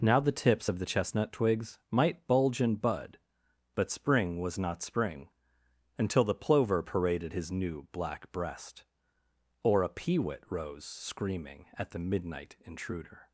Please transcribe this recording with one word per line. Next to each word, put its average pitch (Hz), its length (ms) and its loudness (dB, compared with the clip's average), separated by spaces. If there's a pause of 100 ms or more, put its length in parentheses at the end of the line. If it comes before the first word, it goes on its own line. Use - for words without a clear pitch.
Now 113 160 6
the 143 120 2
tips - 400 2
of 90 100 -2
the 92 60 -2
chestnut 107 480 0
twigs 113 460 0 (120)
might 147 340 2
bulge 131 360 4
and 113 200 2
bud, 92 380 -2 (540)
but - 160 0
spring 95 500 0
was 90 200 -4
not 87 240 -2
spring 82 460 -4 (680)
until 117 260 4
the 104 120 2
plover 107 480 2
paraded 87 500 0
his 87 220 -4
new 82 400 -4
black 78 400 -6
breast, 85 500 -8 (800)
or 101 220 4
a 85 40 -2
peewit 123 600 -2
rose 76 340 -6
screaming 85 840 -8 (120)
at 95 120 -6
the 92 80 -8
midnight 85 680 -4
intruder. - 560 -10 (120)